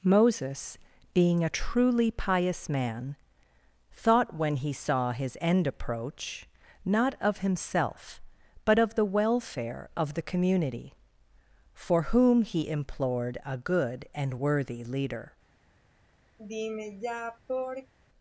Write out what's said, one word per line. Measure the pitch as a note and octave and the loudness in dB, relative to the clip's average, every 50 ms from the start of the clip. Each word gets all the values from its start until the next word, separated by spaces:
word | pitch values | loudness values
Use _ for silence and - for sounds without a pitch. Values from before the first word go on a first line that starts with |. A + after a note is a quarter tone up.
| - | 4
Moses, | F#3 F#3 G#3 A3+ A#3+ A3 - C3+ C3+ C3+ - - - - - - - _ _ - _ _ | 6 6 6 6 4 2 0 -6 -8 -8 -8 -12 -14 -16 -18 -20 -20 _ _ -20 _ _
being | F3+ F3 F3 E3+ E3+ E3 | 4 4 4 4 2 2
a | |
truly | D#3 - - - - - A#3+ B3 B3 A#3+ A#3 A#3 A3+ | 0 0 -2 -2 0 2 4 4 4 4 4 2 2
pious | - - - - F#3 F3+ F3+ F3+ F3 - - - | 0 -2 -2 0 0 0 0 0 -2 -4 -4 -2
man, | D3 C3+ B2+ A#2 A2 A#2 B2 C3+ C#3+ _ _ _ _ _ _ _ _ _ _ _ _ _ _ _ | -2 0 0 -2 -4 -6 -8 -8 -10 _ _ _ _ _ _ _ _ _ _ _ _ _ _ _
thought | - - - A3+ A3+ A#3+ A#3 - - | -20 -2 2 4 4 4 2 0 -2
when | D#3 D#3+ D3+ D3 | -2 0 0 0
he | C3 C3 D3 | 0 -2 -4
saw | C3+ - - - C#3 B2+ B2 B2 | -4 -4 -2 0 0 0 0 -2
his | A#2 A#2 C#3 B2+ - - | -2 -4 -4 -6 -6 -2
end | D#3+ E3 F3 F#3+ E3+ | 0 2 2 4 2
approach, | C#3+ - _ - - A#2 A#2 A#2 C#3 - - - - - - - - _ _ - - - _ - | 0 -2 _ -6 -4 -4 -4 -6 -8 -8 -10 -12 -12 -12 -14 -16 -20 _ _ -20 -20 -20 _ -2
not | F#3 G3+ G#3+ B3 C4+ C4 - | 0 2 2 2 0 0 0
of | - G#3 G3+ - | -2 -2 0 0
himself, | F#3+ G3 F#3 E3 - - - F3+ C#3+ A2 - - - - - - - - - _ - _ _ - - | 0 0 0 -2 -4 -2 0 0 0 0 -4 -10 -18 -18 -16 -16 -16 -18 -18 _ -20 _ _ -4 2
but | - G#3+ | 4 4
of | A3+ A3+ G#3+ - | 4 4 2 2
the | - G#3+ | 0 0
welfare | G3 F#3 G#3 G#3+ A3 A#3+ B3 - - - C3 A#2 A2+ B2+ C3+ - - - | 2 2 0 2 2 0 0 -2 -6 -6 -6 -4 -4 -6 -8 -12 -10 -4
of | - D#3+ C#3+ C#3+ | -4 -4 -2 -2
the | E3+ | -6
community, | - - - F3+ F3+ F#3 F#3+ F#3 E3 C3 A#2+ A#2+ A#2+ C3+ - _ _ _ _ _ _ _ _ - _ _ - _ _ _ _ | -6 -2 0 2 2 4 4 2 2 0 -4 -6 -12 -14 -20 _ _ _ _ _ _ _ _ -20 _ _ -20 _ _ _ _
for | - - - F3 E3+ D#3 | -20 0 2 2 2 4
whom | - - A#3+ B3+ B3 A#3+ A#3+ G#3+ | 4 4 6 6 8 6 4 2
he | - - E3 D3+ - | 2 0 -2 -2 0
implored | D#3 D3 C#3+ - - - C3+ B2+ B2+ B2 A#2+ B2 B2 - - | -2 -4 -4 -6 -4 -2 -2 -2 0 -2 -2 -4 -6 -8 -8
a | C#3 C3+ | -8 -8
good | B2 A#2+ - F3+ F3+ C#3+ A#2 B2+ B2 - - - | -6 -4 0 0 0 0 0 -4 -8 -14 -12 -6
and | D3 C#3 C3+ B2+ | -4 -4 -4 -4
worthy | A#2+ C#3 D3 D3 C#3+ C3 - B2 A#2+ A#2 | -2 0 0 0 0 0 -4 -8 -10 -8
leader. | A#2 B2+ C#3 C#3 C3 A#2+ A2+ A2+ - _ _ _ _ _ _ _ _ _ _ _ _ _ _ _ _ _ _ _ _ _ _ A3 G3+ A3 A3 A3 A3 A3 G#3+ G#3+ G#3+ G3+ G3 G#3+ A#3 A#3 A#3 A#3 A#3 A3+ _ _ - B3+ C4 C4 C4 C4 C4+ C4 _ _ _ _ _ _ _ | -6 -4 -4 -2 -4 -4 -8 -10 -14 _ _ _ _ _ _ _ _ _ _ _ _ _ _ _ _ _ _ _ _ _ _ -14 -10 -8 -6 -6 -6 -6 -8 -8 -10 -10 -8 -8 -8 -6 -6 -8 -10 -12 _ _ -6 -4 -4 -4 -6 -8 -10 -12 _ _ _ _ _ _ _